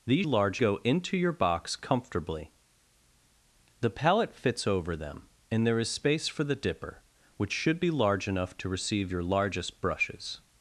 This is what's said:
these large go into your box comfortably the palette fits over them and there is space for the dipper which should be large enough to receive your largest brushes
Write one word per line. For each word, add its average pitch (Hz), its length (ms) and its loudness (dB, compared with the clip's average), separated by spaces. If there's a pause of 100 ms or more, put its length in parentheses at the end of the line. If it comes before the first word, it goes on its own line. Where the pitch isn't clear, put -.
these 156 220 2
large 104 380 2
go 101 260 4
into 151 320 0
your 175 160 2
box 87 440 0
comfortably 82 760 -4 (1300)
the 117 80 2
palette 180 440 0
fits - 340 -2
over 87 280 0
them 76 320 -12 (220)
and 113 160 2
there 117 140 2
is 113 100 -2
space 151 380 -2
for - 160 -4
the 143 120 0
dipper - 480 -4 (340)
which 101 140 0
should 160 280 0
be 180 100 2
large 104 380 2
enough 92 300 -2
to 92 120 -6
receive 92 440 -2
your 87 120 -2
largest 95 580 0
brushes - 600 -4 (200)